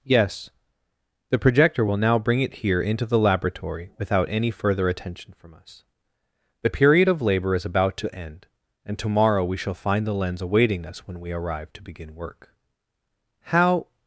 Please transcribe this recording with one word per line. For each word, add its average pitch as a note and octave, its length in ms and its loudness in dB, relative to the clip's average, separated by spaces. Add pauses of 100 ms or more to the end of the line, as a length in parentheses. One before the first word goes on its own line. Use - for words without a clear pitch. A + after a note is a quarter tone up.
"Yes. A#2 460 0 (800)
The B2+ 100 0
projector C3 460 4
will G2+ 140 0
now A2+ 200 2
bring A#2+ 240 0
it - 140 -4
here F#2 260 0
into A2 240 -2
the A2+ 140 2
laboratory F#2 760 -2
without F#2 320 0
any A2 200 -2
further G2 380 0
attention - 460 -6
from E2+ 200 -20
us. - 300 -20 (800)
The A#2 60 0
period D#3+ 400 4
of E3+ 140 0
labor F#2+ 320 2
is F2+ 120 -2
about F#2+ 320 0
to - 180 -8
end, E2 320 -14 (380)
and G#2 120 -8
tomorrow G#2+ 460 2
we F#2 140 -4
shall F#2+ 160 -6
find G#2 340 -2
the G#2 60 -4
lens F#2 280 -4
awaiting F#2+ 440 0
us - 220 -14
when F2 120 -12
we F2 120 -10
arrive E2 420 -8
to - 80 -20
begin D#2+ 320 -16
work." - 420 -14 (840)
"How F3+ 480 0 (180)